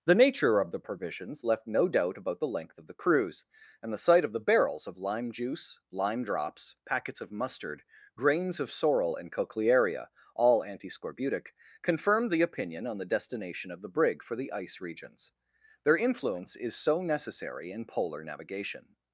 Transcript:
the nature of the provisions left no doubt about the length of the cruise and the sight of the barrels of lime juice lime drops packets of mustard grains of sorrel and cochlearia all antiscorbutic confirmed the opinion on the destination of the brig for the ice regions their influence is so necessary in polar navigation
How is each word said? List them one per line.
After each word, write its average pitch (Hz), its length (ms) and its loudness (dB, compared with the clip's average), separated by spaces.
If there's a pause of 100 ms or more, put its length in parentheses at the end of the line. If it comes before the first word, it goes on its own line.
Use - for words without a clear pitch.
the 175 100 8
nature 202 440 6
of 90 120 0
the - 80 -6
provisions 92 640 -8
left 113 240 0
no 117 200 2
doubt 98 300 2
about 92 240 -4
the 151 80 -2
length 87 300 -6
of 80 100 -20
the 90 60 -16
cruise 131 500 2 (400)
and 113 80 -6
the 104 60 -4
sight 175 260 6
of 113 80 -4
the 110 80 -2
barrels 110 480 2
of 90 100 -12
lime 107 320 -2
juice 123 520 -6 (100)
lime 101 320 -2
drops 90 640 -4
packets - 340 -4
of 107 120 -10
mustard 104 520 -6 (320)
grains 156 460 2
of 123 100 -4
sorrel 110 460 2
and 85 120 -10
cochlearia 110 760 2 (280)
all 120 260 6
antiscorbutic 95 840 -6 (340)
confirmed 208 500 0
the 165 100 2
opinion 101 460 -2
on 107 100 -4
the 95 60 -6
destination 95 680 -4
of 87 100 -10
the 101 80 -12
brig 123 340 0
for 113 140 -6
the 131 160 -8
ice 98 260 -8
regions 80 520 -12 (520)
their 156 140 4
influence 127 580 -2
is 113 220 -4
so 160 240 0
necessary 90 680 -4
in 110 140 -8
polar 80 400 -4
navigation 80 720 -10 (180)